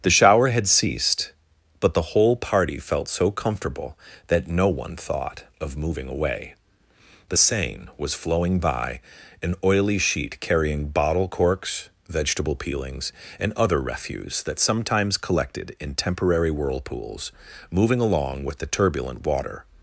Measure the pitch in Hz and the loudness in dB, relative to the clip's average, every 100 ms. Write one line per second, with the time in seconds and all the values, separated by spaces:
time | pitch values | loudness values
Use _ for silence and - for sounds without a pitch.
0 | 92 - 101 110 131 117 101 - 92 55 | 4 8 8 8 6 2 2 2 2 -2
1 | - - - _ _ _ _ _ 98 90 | -2 -2 -4 _ _ _ _ _ 2 2
2 | 82 107 110 123 - 101 80 71 - 76 | 2 4 4 2 2 2 2 -4 -4 -4
3 | - - 87 - 110 107 - 67 67 - | -4 0 0 2 -2 -2 -6 -6 -10 -14
4 | - - - 85 80 85 98 73 58 82 | -20 -20 0 0 2 2 2 0 -6 -12
5 | - 69 - - - _ 76 69 80 69 | -6 -6 -6 -10 -20 _ -8 -4 -4 -4
6 | 65 69 76 58 - - _ _ _ _ | -6 -4 -4 -4 -10 -20 _ _ _ _
7 | - - _ - - 113 67 50 - - | -20 -20 _ 0 2 2 -2 -6 -16 -8
8 | 73 - 80 82 87 92 82 62 62 62 | -6 -4 0 2 2 2 0 0 -4 -8
9 | - - - - 87 87 92 98 101 104 | -16 -20 -20 -6 -4 0 2 4 4 2
10 | - - - - - 82 78 73 73 73 | 0 -2 -6 -10 0 2 2 0 0 2
11 | 76 85 92 - 87 95 - - - _ | 2 2 0 2 2 2 -4 -10 -12 _
12 | - 82 76 - 76 71 73 69 65 67 | -6 -2 -2 0 -2 -2 -4 -4 -6 -8
13 | - - - - 107 110 113 78 64 60 | -10 -12 -20 -6 -4 0 2 2 0 -6
14 | - 50 50 - - - - 113 110 107 | -8 -10 -8 -8 -6 -2 0 0 0 0
15 | 101 - - 85 64 - - - 73 69 | 0 -2 0 0 0 -8 -12 -10 -8 -4
16 | - 90 90 85 82 76 69 65 - 62 | -4 0 2 2 2 0 -2 -4 -6 -8
17 | 53 53 - - - - - 85 113 123 | -8 -10 -12 -14 -20 -20 -2 2 4 4
18 | 113 85 67 67 67 - 69 - 95 69 | 2 2 0 -4 -6 -6 -6 2 2 2
19 | 64 62 76 69 - 52 - - | -6 -4 -2 -2 -2 -10 -16 -20